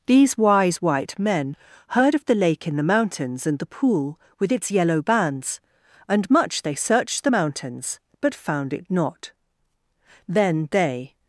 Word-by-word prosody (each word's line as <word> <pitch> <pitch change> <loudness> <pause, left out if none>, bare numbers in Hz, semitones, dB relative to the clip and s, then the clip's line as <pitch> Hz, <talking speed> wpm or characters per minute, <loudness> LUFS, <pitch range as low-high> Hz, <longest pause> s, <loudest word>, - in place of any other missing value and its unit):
These 265 +1 +6
wise 200 -5 +4
white 150 -6 -1
men 170 -9 -1 0.3
heard 265 +5 +4
of 300 -1 0
the 245 - +3
lake 170 -5 +1
in 150 -3 -3
the 150 +4 0
mountains 160 - 0
and 150 -3 -1
the 175 - -6
pool 165 - -1 0.2
with 195 +4 0
its 245 -5 -1
yellow 170 -5 +2
bands 150 -9 0 0.5
and 200 0 0
much 325 +4 +3
they 150 -3 -4
searched 225 - +1
the 280 - +3
mountains 145 - -2 0.2
but 290 -1 0
found 145 -3 -5
it 145 - -7
not. 185 - -3 1.0
Then 175 -5 +1
they 135 -9 -1
180 Hz, 160 wpm, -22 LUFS, 150-220 Hz, 1.0 s, These